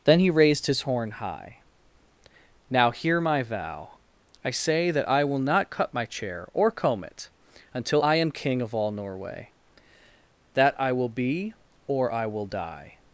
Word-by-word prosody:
Then 155 +3 +8
he 185 0 +5
raised 150 -4 +5
his 140 -2 +2
horn 120 -5 -3
high. 105 - -10 1.1
"Now 125 -2 +5
hear 165 +7 0
my 150 -5 +1
vow. 115 -3 -9 0.5
I 130 - -2
say 160 +6 +1
that 140 -4 -1
I 140 +2 +4
will 140 -1 -1
not 135 +3 +2
cut - - -3
my - - -2
chair - - -8
or - - +4
comb - - -1
it - - -13 0.4
until 135 +5 +1
I 150 +1 +4
am 165 -1 +2
king 130 -3 -2
of 115 -1 -6
all 105 -1 0
Norway. 100 -1 -10 1.0
That 135 +1 +5
I 135 -1 +1
will 125 -1 -1
be 145 - -3 0.3
or 130 -4 0
I 115 -1 -2
will 105 -1 -5
die." 95 - -10
135 Hz, 170 wpm, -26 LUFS, 120-150 Hz, 1.1 s, Then